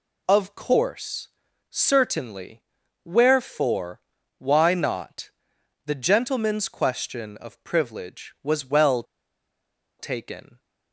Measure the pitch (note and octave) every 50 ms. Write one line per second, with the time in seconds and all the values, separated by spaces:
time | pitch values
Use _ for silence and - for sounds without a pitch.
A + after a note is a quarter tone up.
0 | _ _ _ _ _ - G3 G#3 F#3+ - _ - - - E3+ D#3 A#2+ F2+ D2 -
1 | - - - - - _ _ _ _ _ _ _ _ _ - - - - C#4 C4+
2 | B3+ B3+ - D#3+ C3 A#2 G2+ G2 F2+ - - _ _ _ _ _ _ _ _ _
3 | _ E3 F3 A3+ A#3+ B3+ C4+ B3+ - - - - C#3+ B2 A2 G2 F2+ F2 F2+ _
4 | _ _ _ _ _ _ _ _ B2+ C3 C#3+ D3+ D#3+ F3 F#3 F3+ D#3 B2+ G2+ F#2
5 | E2 - _ - - _ _ _ _ _ _ _ _ _ _ _ _ D3 D3 C3+
6 | A#2+ D#3+ G3 A3+ B3 - C#4 A#3+ G#3+ G#3+ G#3 G#3+ - - - - D#3 C3 B2+ -
7 | - - - A#2+ A2 G#2+ G#2 - - A#2 - _ _ - - E3+ C#3+ A#2+ A2+ G#2
8 | F2+ F#2 _ - - - _ _ _ C#3 D#3 D3 C#3+ B2+ C#3 D3 D#3 C#3+ B2+ A#2+
9 | A#2 _ _ _ _ _ _ _ _ _ _ _ _ _ _ _ _ _ _ _
10 | - - C3 A#2+ A2+ - F#2 F2 - - A#2+ _ _ _ _ _ _ _